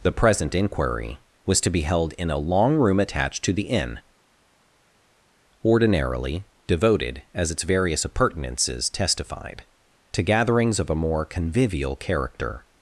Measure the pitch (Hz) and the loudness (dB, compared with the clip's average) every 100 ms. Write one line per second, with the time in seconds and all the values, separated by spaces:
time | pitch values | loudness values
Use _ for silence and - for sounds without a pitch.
0 | 90 - 117 104 76 87 101 - 67 57 | -2 2 2 2 -2 -2 -2 -2 -4 -4
1 | 57 57 _ _ - 95 - 87 73 87 | -8 -14 _ _ 0 0 2 0 0 0
2 | 80 - 85 73 76 92 120 156 113 95 | 0 -2 -4 -2 0 2 4 4 4 4
3 | 98 - - - - 92 101 113 62 57 | 0 -2 -4 -2 -2 -2 -2 -2 -2 -10
4 | _ _ _ _ _ _ _ _ _ _ | _ _ _ _ _ _ _ _ _ _
5 | _ _ _ _ _ _ 110 113 113 90 | _ _ _ _ _ _ 4 6 6 4
6 | 65 62 65 82 - _ - 87 110 98 | 0 -2 -4 -6 -10 _ -2 2 4 4
7 | 62 - - - 80 80 82 92 90 76 | 0 -8 -10 -4 -4 -4 0 0 2 -2
8 | - - 127 82 65 62 - 62 - - | -4 0 0 0 -8 -4 -4 -4 -6 -4
9 | 92 - - - - - - _ _ _ | -2 -2 -6 -10 -12 -16 -20 _ _ _
10 | _ - 95 107 117 117 117 101 80 78 | _ -2 2 2 4 4 4 0 0 0
11 | 80 80 78 - 82 82 127 82 67 67 | 0 -2 -2 -4 -2 0 0 0 -4 -4
12 | - 82 64 - 60 53 _ _ | -2 -2 -2 -6 -8 -8 _ _